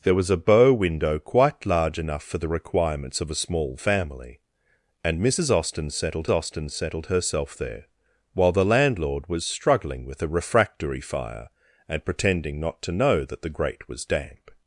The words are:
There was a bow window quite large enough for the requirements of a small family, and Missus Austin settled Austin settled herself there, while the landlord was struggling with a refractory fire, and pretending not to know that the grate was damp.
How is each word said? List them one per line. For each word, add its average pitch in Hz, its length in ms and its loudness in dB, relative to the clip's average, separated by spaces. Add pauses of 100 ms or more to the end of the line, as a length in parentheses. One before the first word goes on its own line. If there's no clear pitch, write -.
There 92 120 4
was 92 160 2
a 87 120 2
bow 123 300 8
window 80 460 0
quite 131 480 0
large 82 320 2
enough 76 240 -6
for - 160 -8
the 82 80 -4
requirements 78 720 -2
of 78 80 -6
a 78 120 -4
small 76 360 -4
family, 69 640 -4 (640)
and 82 160 0
Missus 131 320 2
Austin 80 380 0
settled 80 400 -4
Austin 80 380 -2
settled 80 380 -6
herself 85 520 -2
there, 58 300 -10 (460)
while 90 180 4
the 95 140 4
landlord 98 640 2
was 85 160 -4
struggling 69 640 0
with 67 160 -10
a 82 60 -2
refractory 80 720 0
fire, 57 460 -8 (400)
and 78 180 -6
pretending 82 540 0
not - 240 -6
to 90 80 -6
know 95 340 2
that - 160 -12
the 82 80 -6
grate 76 400 -4
was - 160 -10
damp. - 460 -6 (140)